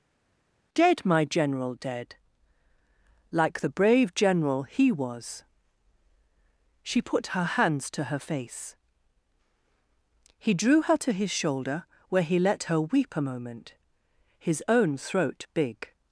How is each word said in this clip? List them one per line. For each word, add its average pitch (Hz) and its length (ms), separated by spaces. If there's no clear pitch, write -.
"Dead 349 320
my 160 200
general 135 500
dead?" 123 400
"Like 165 300
the 143 160
brave 226 400
general 156 500
he 269 280
was." 123 520
She - 180
put - 320
her 175 240
hands 165 320
to 151 160
her 135 140
face. - 580
He 220 160
drew 254 280
her 311 160
to 240 160
his 190 180
shoulder 139 540
where 185 120
he 175 160
let 190 260
her 160 180
weep 247 340
a 156 60
moment, 123 540
his 160 300
own 208 300
throat - 560
big. 127 400